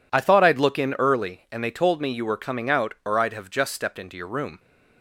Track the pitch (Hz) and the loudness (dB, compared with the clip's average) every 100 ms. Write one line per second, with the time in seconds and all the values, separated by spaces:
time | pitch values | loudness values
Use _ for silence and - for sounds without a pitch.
0 | _ 131 - 196 175 131 139 139 135 - | _ 0 6 6 6 6 2 2 -4 0
1 | 135 131 95 92 _ 113 117 - 180 160 | 2 2 -2 -8 _ -6 -6 0 0 0
2 | 143 120 110 107 - 127 120 143 110 - | -4 -4 -4 -4 -4 -6 -2 -2 -2 -6
3 | 104 107 113 107 95 131 135 - 107 - | -2 0 0 -4 -6 -4 -4 -4 -8 -8
4 | 92 90 87 127 120 76 _ _ _ _ | -14 -12 -8 -6 -8 -12 _ _ _ _